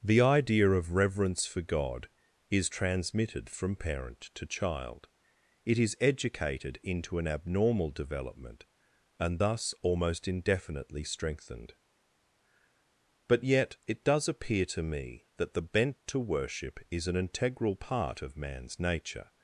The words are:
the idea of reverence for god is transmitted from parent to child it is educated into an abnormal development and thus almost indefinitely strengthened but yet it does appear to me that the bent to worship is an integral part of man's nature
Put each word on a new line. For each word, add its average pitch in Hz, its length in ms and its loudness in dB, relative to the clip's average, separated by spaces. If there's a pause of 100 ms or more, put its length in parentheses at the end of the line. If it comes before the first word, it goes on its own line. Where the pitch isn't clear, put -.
the 110 180 6
idea 123 500 6
of 87 220 2
reverence 95 520 4
for - 160 -4
god 67 480 -2 (400)
is 98 200 2
transmitted 92 800 -2
from 98 240 -2
parent 65 580 -6
to - 140 -12
child 67 600 -6 (560)
it 117 140 2
is 117 240 2
educated 113 800 0
into 90 380 -2
an 82 80 -2
abnormal 87 640 0
development 65 760 -8 (540)
and 87 200 0
thus 104 440 -2
almost 87 440 0
indefinitely 87 800 -2
strengthened 65 680 -8 (1500)
but 123 160 4
yet 131 320 2 (120)
it - 180 -4
does 147 240 2
appear 104 380 0
to - 140 -4
me 67 440 -6 (100)
that - 180 -4
the 87 80 0
bent 113 360 0 (100)
to 135 120 -2
worship 73 600 -4 (100)
is 87 200 -2
an 87 80 0
integral 110 580 -2
part 95 460 -4
of 69 160 -10
man's 67 420 -10
nature - 520 -4 (120)